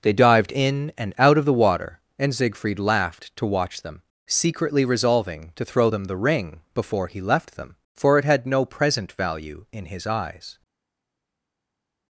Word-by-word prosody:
They 105 - +2
dived 115 -2 +6
in 140 +3 -1
and 110 -5 -7
out 140 +4 +7
of 155 - +2
the 145 - +4
water 120 -3 +1 0.2
and 140 -1 -1
Siegfried 110 -4 -3
laughed 100 -5 -1
to 115 - -4
watch 95 -3 -3
them, - - -15 0.2
secretly 150 -4 +1
resolving 115 -10 0
to - - -6
throw 120 -3 +2
them 110 -3 -2
the 95 -1 -7
Ring 95 - -1
before - - -3
he - - -12
left - - -1
them, - - -15 0.2
for 140 +1 +4
it 145 - -2
had 145 -4 +2
no 135 0 +1
present 135 - -1
value 80 -1 -7
in 105 -6 -13
his 90 0 -11
eyes. 110 -6 -7
115 Hz, 165 wpm, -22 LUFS, 95-140 Hz, 0.2 s, out